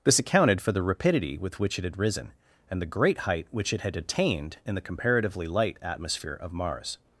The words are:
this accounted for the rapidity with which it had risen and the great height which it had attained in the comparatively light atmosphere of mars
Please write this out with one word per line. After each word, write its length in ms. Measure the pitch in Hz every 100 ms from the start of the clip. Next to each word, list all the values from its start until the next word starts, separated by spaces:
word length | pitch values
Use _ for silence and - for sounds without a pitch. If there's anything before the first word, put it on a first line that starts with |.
this 140 | - 131
accounted 440 | - 196 147 95
for 100 | -
the 100 | 95
rapidity 560 | 90 92 180 165 76 76
with 220 | 92 -
which 180 | 101 -
it 60 |
had 160 | 90 92
risen 320 | 107 85 - - _ _ _
and 100 | 92
the 60 | 85
great 320 | 98 160 - -
height 160 | 85 -
which 200 | 113 98
it 100 | 110
had 140 | 101
attained 640 | 82 80 - 185 85 76 -
in 80 | -
the 80 | 95
comparatively 640 | - 90 117 120 107 92
light 320 | 82 95 107 -
atmosphere 500 | 87 80 82 - 78
of 180 | 69 85
mars 460 | 87 90 64 - - _ _